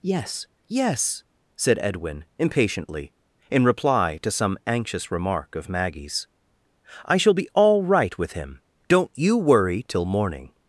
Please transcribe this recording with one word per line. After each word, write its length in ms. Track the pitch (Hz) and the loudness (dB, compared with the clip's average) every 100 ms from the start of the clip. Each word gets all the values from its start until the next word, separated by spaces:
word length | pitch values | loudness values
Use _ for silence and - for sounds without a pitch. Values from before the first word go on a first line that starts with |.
"Yes, 460 | 180 185 107 - - _ _ | -2 -4 -6 -12 -14 _ _
yes," 560 | 254 254 127 - - _ _ _ | -2 -2 -2 -4 -6 _ _ _
said 220 | - - 113 | -4 0 0
Edwin, 460 | 104 92 80 76 - - | 0 -6 -8 -10 -14 -4
impatiently, 720 | 160 147 107 - 78 76 73 _ _ _ _ | -2 2 0 -2 -8 -10 -10 _ _ _ _
in 140 | 131 | 2
reply 540 | 123 117 143 123 87 78 | 4 2 0 2 0 -2
to 80 | 110 | -6
some 280 | - 104 95 - | -2 -2 -2 -4
anxious 440 | 120 110 90 - | -4 -4 -8 -6
remark 440 | 87 92 90 71 | -4 -2 -4 -6
of 140 | 82 80 | -12 -6
Maggie's, 580 | 90 92 76 71 - - _ _ _ _ _ _ - | -4 -4 -6 -8 -10 -10 _ _ _ _ _ _ -20
"I 120 | - 185 | 0 2
shall 180 | 214 | 4
be 140 | 185 - | 2 0
all 280 | - 214 208 | 4 4 4
right 340 | 180 190 104 - | 2 2 2 -2
with 140 | 85 | -6
him. 300 | 87 71 69 _ _ _ | -6 -12 -16 _ _ _
Don't 240 | 180 180 | 2 2
you 220 | - 175 240 | -2 0 2
worry 460 | 156 117 92 92 | 6 6 6 -2
till 240 | - 90 90 | -2 -2 0
morning." 480 | 101 101 73 65 _ | 0 -2 -6 -14 _